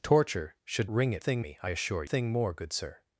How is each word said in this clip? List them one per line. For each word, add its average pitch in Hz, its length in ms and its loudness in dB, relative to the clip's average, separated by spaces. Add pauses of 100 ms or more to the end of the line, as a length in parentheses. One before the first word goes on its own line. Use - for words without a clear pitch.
Torture 143 520 4 (100)
should 110 260 0
wring 120 220 4
it 87 120 -4
thing 123 260 -2
me, 73 200 -8
I 95 100 -4
assure 87 360 -2
thing 120 260 0
more, 113 220 0
good 82 200 -8
sir. - 280 -6 (200)